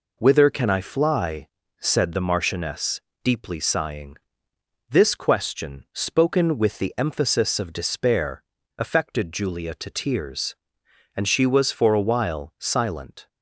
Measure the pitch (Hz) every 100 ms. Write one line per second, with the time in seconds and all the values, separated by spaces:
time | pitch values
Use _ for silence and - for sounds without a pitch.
0 | _ _ 117 139 143 - 113 95 - 135
1 | 151 139 85 78 73 _ _ _ - -
2 | 87 87 90 87 - 92 80 71 - -
3 | _ _ 127 120 - 82 - 95 76 73
4 | 71 67 _ _ _ _ _ _ _ 135
5 | 220 - - 110 - - 76 69 - -
6 | - - 165 180 170 135 107 - 98 -
7 | 147 - 139 - 107 - 90 82 - -
8 | 123 107 73 65 _ _ _ - 95 165
9 | - - 87 80 98 87 82 80 - -
10 | 143 117 73 65 - - _ _ _ _
11 | _ - 101 - 131 135 135 - 113 107
12 | 101 120 98 78 71 _ - 131 117 78
13 | 67 - - _